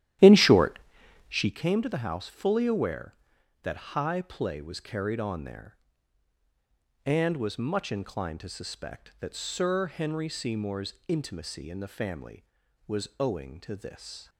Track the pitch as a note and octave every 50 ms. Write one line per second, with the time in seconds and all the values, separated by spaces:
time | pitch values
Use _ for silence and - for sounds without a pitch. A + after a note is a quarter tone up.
0 | _ _ _ _ - G3 G#3 F#3 - - A#2 F2+ D2+ - - - - - - -
1 | - - - - - - - - - G#2 - - - E3+ G3 A3 A3 C4 - B2+
2 | G#2+ F#2+ E2 F2 - - - - - F#3+ G#3 A#3 A#3+ A#3+ A#3 F#3 A#2+ F2+ D2 A#1+
3 | A#1+ - - _ _ _ _ _ _ _ _ _ - F2+ D#2 - - - - D3
4 | C#3+ D#3 F3 F3+ F3+ _ - - A#2+ F#2+ D2+ D2 D2 D#2 F2 - - - - G2+
5 | G2 G#2 A2+ A2+ G#2+ G#2 F#2 E2 C#2 B1+ A#1+ A1 A1 G#2+ - _ _ _ _ _
6 | _ _ _ _ _ _ _ _ _ _ _ _ _ _ _ _ _ _ _ _
7 | _ C#3 C#3+ E3 E3 E3+ E3+ C#3+ A2+ G#2 - - A#2 C#3 F#3 G3 - - A#2+ G2
8 | F#2+ - - G#2+ F#2+ E2 D#2 D#2 - D#2 - - F2 - - - - - - -
9 | - - - _ - - - - - - - - F3+ F3+ F#3 F#3+ F#3+ D#3+ - -
10 | D#3+ D#3 D#3 D#3+ D#3+ D#3+ - - - A#2+ A2+ A2 G#2 G2+ G2 G2 G2 - - -
11 | _ - E3+ D#3 C#3 - G2 E2 D#2 - - - D2 D2+ F2 G2 G2 F#2+ - -
12 | A2+ G2 F2 D2 B1 A#1 A1 - _ _ _ _ _ _ _ _ _ - G#2+ G#2
13 | G2+ - _ - C#3 C3 G2 D#2 C2+ C2+ C#2+ E2 - - G#2 F#2+ - - - -
14 | - - - - - - _